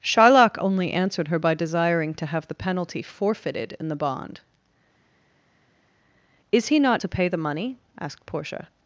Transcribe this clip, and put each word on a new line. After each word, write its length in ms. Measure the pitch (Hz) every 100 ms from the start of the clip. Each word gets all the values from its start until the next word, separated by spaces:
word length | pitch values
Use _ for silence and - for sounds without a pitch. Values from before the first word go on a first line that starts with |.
Shylock 560 | - - 226 269 226 -
only 320 | 196 190 180
answered 360 | 165 190 - 151
her 120 | 165
by 160 | 165
desiring 600 | 160 165 170 170 170 156 156
to 100 | 151
have 220 | 160 -
the 60 |
penalty 480 | 156 185 185 170 -
forfeited 720 | - - 202 214 151 135 113 -
in 100 | 160
the 60 | 147
bond. 440 | 143 131 - - _ _ _ _ _ _ _ _ _ _ _ _ _ _ _ _ _ _ _ _ _
"Is 160 | 233 -
he 100 | 302
not 240 | 269 226
to 120 | 185
pay 200 | - 180
the 100 | 175
money?" 400 | 156 151 240 254 _ -
asked 260 | 147 - -
Portia. 420 | 151 151 - 165 _